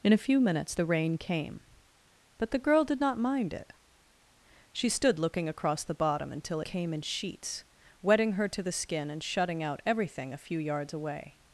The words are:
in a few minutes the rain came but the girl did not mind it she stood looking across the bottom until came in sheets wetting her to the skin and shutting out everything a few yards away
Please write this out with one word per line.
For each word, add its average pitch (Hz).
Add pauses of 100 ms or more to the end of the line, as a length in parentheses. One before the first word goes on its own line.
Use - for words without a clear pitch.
in 208
a 220
few 269
minutes 170
the 170
rain 160
came 160 (760)
but 226
the 269
girl 302
did 277
not 277
mind 240
it - (1000)
she -
stood 214
looking 165
across 151
the 165
bottom 147
until 156
came 170
in 151
sheets - (380)
wetting 214
her 202
to 190
the 180
skin 147
and 151
shutting 175
out 147
everything 180
a 139
few 165
yards 147
away 151 (160)